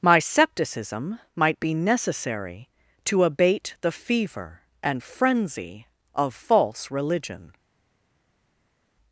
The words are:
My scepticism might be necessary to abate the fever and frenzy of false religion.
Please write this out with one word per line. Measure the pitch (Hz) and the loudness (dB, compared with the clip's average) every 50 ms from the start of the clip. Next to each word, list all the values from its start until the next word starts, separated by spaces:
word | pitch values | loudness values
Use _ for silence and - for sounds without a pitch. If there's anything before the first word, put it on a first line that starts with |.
| - | 8
My | 175 170 | 6 6
scepticism | 165 - - - 294 311 - _ - 156 - - 120 107 - 107 110 131 180 226 - _ _ _ | 6 4 2 4 4 4 4 _ -4 -4 -4 -4 -8 -8 -6 -6 -6 -6 -8 -8 -10 _ _ _
might | 170 156 156 156 _ | 0 0 0 0 _
be | - 160 160 | -4 -2 -2
necessary | 160 170 202 240 240 - 185 160 - - 135 113 104 98 90 87 98 123 _ _ _ _ _ _ _ _ | 0 2 0 0 0 0 -4 -6 -4 -6 -6 -6 -6 -8 -10 -12 -16 -18 _ _ _ _ _ _ _ _
to | - 208 190 180 | -2 2 2 2
abate | 165 143 - 180 180 196 226 - - - _ | 2 4 4 4 4 4 0 -4 -14 -12 _
the | - 170 | -4 -4
fever | - - - - 240 233 214 - - 104 90 80 82 _ _ _ _ _ | -4 -6 -4 -2 -2 0 -2 -4 -6 -12 -12 -12 -16 _ _ _ _ _
and | - 147 139 123 - | -4 -4 -4 -4 -8
frenzy | - - - 254 262 254 240 214 160 - 117 90 85 90 107 - _ _ _ _ _ _ | -12 -2 0 2 2 2 2 -2 -2 -6 -10 -10 -12 -14 -18 -20 _ _ _ _ _ _
of | - 143 135 120 | -2 -2 -2 -4
false | - - - 233 202 139 104 107 - - - | -10 0 2 4 4 4 2 -4 -10 -12 -6
religion. | 135 139 143 151 175 165 - - 92 - 87 - _ _ _ _ _ _ _ _ _ _ _ _ _ _ _ _ _ _ _ _ _ _ _ _ _ _ _ _ _ _ _ _ | -6 -4 -2 -2 -2 -4 -4 -8 -14 -14 -14 -20 _ _ _ _ _ _ _ _ _ _ _ _ _ _ _ _ _ _ _ _ _ _ _ _ _ _ _ _ _ _ _ _